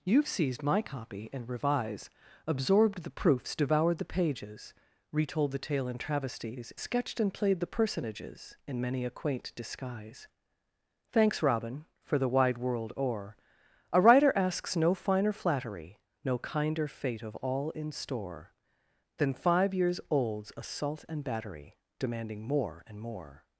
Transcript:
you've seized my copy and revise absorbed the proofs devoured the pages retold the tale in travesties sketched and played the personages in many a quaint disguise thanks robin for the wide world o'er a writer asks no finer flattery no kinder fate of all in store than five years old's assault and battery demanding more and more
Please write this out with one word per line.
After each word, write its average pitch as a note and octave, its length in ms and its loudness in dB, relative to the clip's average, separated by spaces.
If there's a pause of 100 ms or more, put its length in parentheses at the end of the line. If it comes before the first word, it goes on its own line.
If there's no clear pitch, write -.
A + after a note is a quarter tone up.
you've C4 240 4
seized C3+ 360 -2
my D#3 180 2
copy A2 500 -8
and A#2+ 160 -8
revise B2 600 -2 (380)
absorbed F#3 560 4
the C#3+ 80 -10
proofs - 440 2
devoured D#3 440 2
the E3+ 60 -2
pages C#3+ 680 -4 (380)
retold D3+ 400 0
the C3+ 80 -4
tale C3+ 280 -2
in B2 120 -4
travesties B2 800 -4
sketched - 400 -2
and G3+ 140 2
played G3 260 2
the E3+ 80 0
personages - 880 -4 (120)
in B2+ 140 -2
many B2 240 0
a B2 60 -2
quaint - 440 -4
disguise A#2 720 -10 (840)
thanks G#3+ 300 4
robin B2 460 0 (160)
for - 160 0
the C3 100 2
wide B2+ 300 4
world A#2+ 380 -2
o'er G#2+ 400 -4 (560)
a F#3 80 6
writer B3+ 360 10
asks F#3 400 -2
no E3+ 200 4
finer G3 360 2
flattery G#2 680 -4 (240)
no B2+ 160 0
kinder D#3 480 -2
fate A#2+ 340 -4
of A2 140 -8
all C3+ 360 -2
in D3+ 200 -6
store F2+ 640 -8 (640)
than C#3 160 2
five F#3 380 2
years F3+ 280 0 (100)
old's A2 460 0
assault D3 520 -6
and D3+ 160 -6
battery G2 500 -6 (260)
demanding A2+ 420 -4
more A2 460 -2
and G#2 120 -12
more F2+ 460 -10 (140)